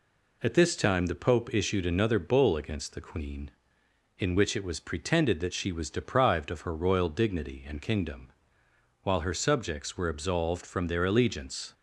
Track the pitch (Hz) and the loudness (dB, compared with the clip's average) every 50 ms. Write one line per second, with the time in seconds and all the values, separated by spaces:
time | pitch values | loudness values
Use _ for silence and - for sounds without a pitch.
0 | _ _ _ _ _ _ _ _ - 117 - 170 175 175 - - - 107 95 87 | _ _ _ _ _ _ _ _ -2 2 6 6 4 4 4 2 2 4 4 4
1 | 90 85 87 - - 127 123 117 - - - 104 92 - - 98 87 90 85 92 | 2 0 -2 0 2 4 4 4 2 0 -2 0 0 0 -2 -2 0 0 2 2
2 | 107 110 117 101 78 - 120 135 139 110 82 76 73 - 76 71 - - - - | 2 2 2 0 2 2 4 4 4 4 2 0 -2 -6 -8 -8 -8 -10 -12 -14
3 | - - - 87 76 71 71 69 71 73 _ _ _ _ _ _ _ _ _ _ | -14 -8 -8 -8 -6 -6 -8 -8 -10 -12 _ _ _ _ _ _ _ _ _ _
4 | _ _ _ - 104 92 87 95 101 - - 107 98 90 82 - _ - - 85 | _ _ _ -4 -2 0 2 2 2 2 0 -6 -4 -6 -8 -8 _ -8 -8 -8
5 | - - 160 170 160 120 92 78 87 90 - - - 101 87 82 80 - - - | -2 2 2 2 4 2 2 0 -2 -4 -4 -4 -4 -4 -4 -4 -6 -6 -6 -8
6 | - - - 127 131 113 90 80 76 - 90 80 - 90 80 78 85 92 95 92 | -8 0 2 4 4 4 4 2 0 -4 -8 -6 -6 -6 -4 0 2 2 4 4
7 | 90 85 76 107 113 110 95 80 71 67 67 67 - 73 76 71 - - 110 101 | 2 0 0 0 0 0 0 -4 -6 -8 -10 -12 -12 -10 -10 -8 -4 -2 0 0
8 | 87 78 69 65 65 - _ _ _ _ _ _ _ _ _ _ _ _ _ _ | -2 -4 -6 -12 -16 -20 _ _ _ _ _ _ _ _ _ _ _ _ _ _
9 | _ 101 95 87 78 90 82 - - 147 147 131 101 90 78 73 - - - - | _ 0 0 2 0 -2 -4 0 2 2 2 2 0 -6 -6 -6 -8 -10 -6 -4
10 | 90 82 78 76 76 92 90 87 82 82 87 87 - - - 98 87 82 87 87 | -2 -2 -2 -2 -2 -2 0 0 0 0 -2 -4 -6 -6 -4 -4 -2 0 0 0
11 | 90 92 101 120 127 110 - 80 67 69 - - - - - _ | 2 4 4 4 2 2 0 -6 -10 -10 -10 -12 -12 -14 -16 _